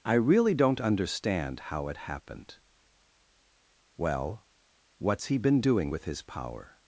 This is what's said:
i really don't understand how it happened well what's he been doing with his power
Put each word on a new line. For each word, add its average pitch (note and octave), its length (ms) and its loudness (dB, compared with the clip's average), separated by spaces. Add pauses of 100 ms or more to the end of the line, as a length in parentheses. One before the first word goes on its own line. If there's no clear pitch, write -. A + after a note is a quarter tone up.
i A2+ 100 0
really F3+ 420 6
don't C3+ 260 4
understand F#2 880 -2
how D2 180 -4
it - 220 -10
happened - 480 -12 (1400)
well D#2 500 -4 (500)
what's G2+ 280 -2
he C3+ 120 -2
been C#3 240 2
doing G#2+ 300 2
with D#2 160 -6
his D#2 180 -8
power A#1 540 -12 (120)